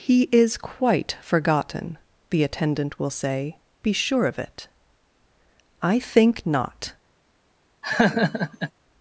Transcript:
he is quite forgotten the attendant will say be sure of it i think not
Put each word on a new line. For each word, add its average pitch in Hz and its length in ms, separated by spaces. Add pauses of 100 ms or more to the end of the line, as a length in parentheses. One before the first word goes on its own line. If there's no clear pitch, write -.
he 247 280
is 233 260
quite - 640
forgotten 156 760 (320)
the 156 120
attendant 147 560
will 143 120
say 139 480 (240)
be 214 100
sure 247 320
of 123 140
it - 280 (1160)
i 190 160
think 226 440
not - 500 (2000)